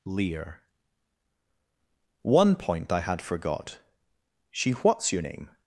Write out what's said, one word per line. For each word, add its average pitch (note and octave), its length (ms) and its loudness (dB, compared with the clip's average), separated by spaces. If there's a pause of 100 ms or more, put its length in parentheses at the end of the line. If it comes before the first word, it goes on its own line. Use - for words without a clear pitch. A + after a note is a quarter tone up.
Lear. E2+ 560 -4 (1600)
One A#2+ 340 6
Point E2 360 -4
I F2 80 2
had F2 200 -2
forgot; - 600 -6 (720)
she - 220 -2
what's - 400 2
your F2 100 -2
Name D#2 300 -10 (160)